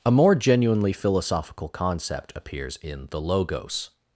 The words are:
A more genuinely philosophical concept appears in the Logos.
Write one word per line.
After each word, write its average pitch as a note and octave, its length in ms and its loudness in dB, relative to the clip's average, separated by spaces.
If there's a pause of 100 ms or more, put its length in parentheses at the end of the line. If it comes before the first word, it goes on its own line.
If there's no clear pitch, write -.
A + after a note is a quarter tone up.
A A#2+ 80 4
more D#3 220 6
genuinely A#2 600 2
philosophical F2+ 760 -2
concept F2 680 -6
appears - 420 -10
in C#2 340 -12
the D2+ 100 -6
Logos. E2 720 -4 (240)